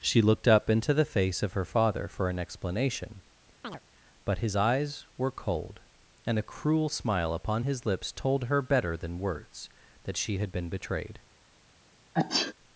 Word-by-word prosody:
She 115 - +6
looked 110 +3 +4
up 110 -2 +8
into 110 +6 +3
the 155 +1 +5
face 95 -9 0
of 100 - -1
her 95 - 0
father 110 +2 +1
for 95 - -2
an 90 0 -3
explanation; 100 +4 -3 1.0
but 100 -2 0
his 105 -3 -1
eyes 135 +8 +1
were 130 +1 0
cold, - - -5 0.4
and 115 -2 +1
a 110 - -7
cruel 155 0 +1
smile 90 - 0
upon 110 +7 -2
his 135 -2 -2
lips 100 -4 -1
told 135 -1 0
her 140 +3 +2
better 125 - +2
than 85 +1 -7
words 95 -5 -6 0.4
that - - -6
she 100 -2 0
had 105 -2 -3
been 85 -1 -4
betrayed. 95 +1 -5
110 Hz, 160 wpm, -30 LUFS, 95-130 Hz, 1.0 s, up